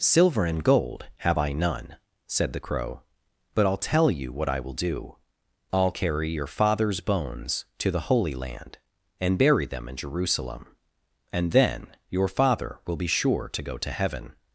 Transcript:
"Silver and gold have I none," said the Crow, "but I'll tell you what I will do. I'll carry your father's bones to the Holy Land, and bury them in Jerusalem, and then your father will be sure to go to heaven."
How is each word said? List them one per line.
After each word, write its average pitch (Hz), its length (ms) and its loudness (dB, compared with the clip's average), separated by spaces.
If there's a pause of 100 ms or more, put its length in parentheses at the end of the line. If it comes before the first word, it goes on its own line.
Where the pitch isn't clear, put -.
"Silver 156 440 4
and 82 180 -2
gold 76 420 2 (120)
have 82 220 2
I 73 140 0
none," 69 460 -2 (280)
said - 280 -2
the 76 80 -6
Crow, 64 400 -4 (520)
"but 107 120 4
I'll 98 120 2
tell 156 320 2
you 69 220 -2
what 69 160 -2
I 67 140 -2
will 65 120 -8
do. 78 440 -4 (560)
I'll 92 180 4
carry 80 400 0
your 78 160 -2
father's 107 540 2
bones 65 680 -4 (120)
to 98 120 0
the 82 220 -2
Holy 95 220 2
Land, 64 440 -10 (440)
and 92 160 2
bury 123 260 4
them 62 240 -6
in 65 80 -10
Jerusalem, 69 800 -4 (560)
and 87 200 0
then 80 440 2 (140)
your 92 180 2
father 120 580 0
will 85 120 -2
be 85 100 -2
sure 82 400 0
to - 140 -8
go 67 160 -6
to 69 140 -6
heaven." 65 440 -4 (180)